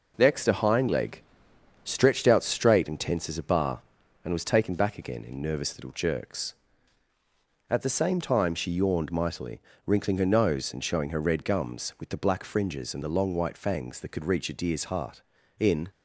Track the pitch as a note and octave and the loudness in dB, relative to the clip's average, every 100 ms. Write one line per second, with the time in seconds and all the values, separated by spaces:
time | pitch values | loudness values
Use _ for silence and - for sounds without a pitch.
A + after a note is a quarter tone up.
0 | _ - B2 - - G2 G#2+ A#2 C3 C#2+ | _ 4 4 6 0 2 4 4 2 0
1 | A1 - _ _ _ _ _ _ - - | -2 -8 _ _ _ _ _ _ -10 4
2 | C3 C3 B2+ A2 - - A#2 G#2 D#2 D2+ | 4 6 6 6 4 2 6 6 4 -4
3 | - E2 - D#2 - F2 C#2+ B1 _ _ | -2 -2 -2 -8 0 2 2 -4 _ _
4 | _ _ E2+ E2+ - A2+ A2 E2+ G2+ - | _ _ -6 -4 2 2 2 0 0 -2
5 | - A#1+ A1 C2+ D2+ D#2 D2 - C2 - | -10 -10 -10 -6 -4 -2 -4 -8 -12 -4
6 | E2+ C2+ - - - - _ _ _ _ | -2 -2 -8 -10 -10 -12 _ _ _ _
7 | _ _ _ _ _ _ _ A#2+ C3+ - | _ _ _ _ _ _ _ -2 -2 0
8 | E3+ F#3 - A#2+ F2+ E2 - F2 G2 F2 | 0 -2 0 2 2 -2 -4 0 0 0
9 | D#2 E2 E2+ - B1 A1+ _ _ - G2+ | -2 -2 -2 -4 -10 -12 _ _ 0 0
10 | G2+ F#2+ F#2 A2 G#2 C#2 - B1 - E2+ | 2 0 4 4 4 0 -4 -8 -2 -2
11 | D2 D#2 D#2+ D#2+ - G2 B1+ A#1+ - - | -2 -2 0 -2 0 -2 -4 -8 -12 -12
12 | - E2 G2+ F#2 - G#2 G2 C#2+ B1 C#2 | -10 -2 0 -2 -2 -2 -2 -4 -8 -6
13 | D2 F2 G2 F2 E2+ - G2+ F2 B1 - | -2 0 0 0 -2 -4 -4 -4 -6 -12
14 | - - D#2 F2+ - C2+ F2+ D#2 - F#2 | -8 -6 -2 -2 -2 -4 -4 -4 -4 -6
15 | B1+ - _ _ _ _ G#2+ D#2+ F2 _ | -6 -12 _ _ _ _ 2 2 -4 _